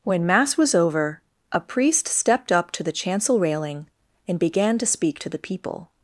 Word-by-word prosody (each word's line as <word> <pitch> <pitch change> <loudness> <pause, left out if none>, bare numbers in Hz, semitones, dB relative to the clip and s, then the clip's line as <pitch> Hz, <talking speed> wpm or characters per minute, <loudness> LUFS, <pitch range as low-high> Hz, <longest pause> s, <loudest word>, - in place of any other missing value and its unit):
When 185 -6 -1
Mass 270 +11 +3
was 310 -3 +4
over, 160 -3 +1 0.3
a - - 0
priest 270 - +1
stepped 245 0 +1
up 175 0 +2
to - - -6
the 160 - -4
chancel 195 - 0
railing 155 -4 -3 0.4
and 180 -2 -3
began 200 +7 +1
to 240 - -2
speak 300 +5 0
to - - -9
the 155 - -8
people. 185 -2 -10
185 Hz, 190 wpm, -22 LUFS, 165-245 Hz, 0.4 s, was